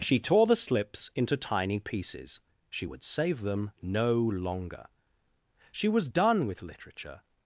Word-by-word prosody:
She 130 - +3
tore 210 - +6
the 235 - +7
slips 105 - -1
into 125 +3 +1
tiny 105 -6 -1
pieces. 100 -2 -7 0.3
She - - -5
would - - -10
save 155 -5 0
them 100 +1 -4
no 110 +6 +1
longer. 90 -6 -3 0.9
She 210 - 0
was 220 -7 +2
done 210 - +3
with 95 -4 -8
Literature - - -14
115 Hz, 145 wpm, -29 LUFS, 100-165 Hz, 0.9 s, the